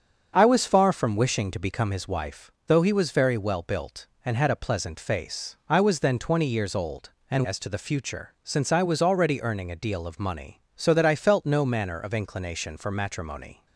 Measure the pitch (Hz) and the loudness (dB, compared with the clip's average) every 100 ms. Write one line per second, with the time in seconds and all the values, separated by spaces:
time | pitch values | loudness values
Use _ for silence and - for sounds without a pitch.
0 | _ _ _ 180 220 254 - 196 196 - | _ _ _ 6 8 6 4 6 6 4
1 | 123 101 127 - 98 85 92 - 107 95 | 0 2 0 0 -4 -4 -4 -2 -2 -2
2 | - 87 76 - - _ - 160 180 202 | -4 -4 -4 -10 -20 _ 2 4 4 2
3 | 156 - 131 117 101 92 - 95 71 - | 0 2 2 0 -2 -4 -2 -6 -6 -14
4 | - _ 127 113 147 117 - 107 90 78 | -20 _ -4 0 0 0 -2 -4 -4 -10
5 | - 101 - - - - - 165 208 160 | -4 -4 -4 -12 -12 -16 0 2 2 2
6 | 143 123 - 165 147 113 98 101 82 67 | 0 0 0 0 0 0 -2 -4 -4 -8
7 | - _ _ 135 123 98 107 101 - 143 | -16 _ _ -2 -2 -4 -6 -8 -4 -6
8 | - - - _ - 151 135 170 180 156 | -4 -12 -14 _ -4 -2 2 2 2 2
9 | 170 185 165 139 117 101 87 87 113 92 | 2 2 0 0 -2 -4 -6 -6 -4 -4
10 | 85 - 98 80 69 - _ - - 160 | -6 -6 -6 -6 -12 -20 _ -2 2 4
11 | 156 151 - 202 147 147 139 117 95 82 | 4 2 2 2 2 0 2 0 -2 -6
12 | 104 110 98 - 90 82 - 78 104 101 | -4 -4 -4 -8 -8 -8 -10 -8 -6 -4
13 | 101 - 80 71 67 - _ | -4 -6 -8 -10 -14 -20 _